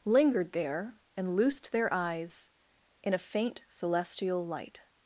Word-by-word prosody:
Lingered 230 - +5
there 170 - -2 0.2
and 185 -2 -2
loosed 265 +7 +3
their 230 -1 +2
eyes 170 -1 -1 0.5
In 200 - 0
a 185 - +3
faint 215 +6 -2
celestial 175 +1 0
light. 165 -3 -8
185 Hz, 130 wpm, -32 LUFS, 170-225 Hz, 0.5 s, Lingered